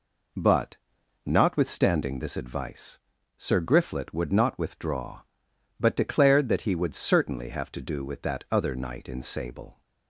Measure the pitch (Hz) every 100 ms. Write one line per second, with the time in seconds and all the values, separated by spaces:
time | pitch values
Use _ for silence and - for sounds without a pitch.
0 | _ _ _ - 87 80 57 - _ _
1 | _ _ - 85 160 - 135 - 123 85
2 | 67 67 76 - 62 67 64 - - -
3 | _ _ _ _ - 98 82 156 - 71
4 | 65 82 80 98 123 - 80 - 82 67
5 | 57 52 _ _ _ _ _ _ 113 -
6 | 110 - 139 139 131 98 110 87 87 -
7 | - 175 - 64 60 64 69 71 64 73
8 | 67 69 - 67 - 107 80 64 64 60
9 | - 64 - - 62 64 53 _ _ _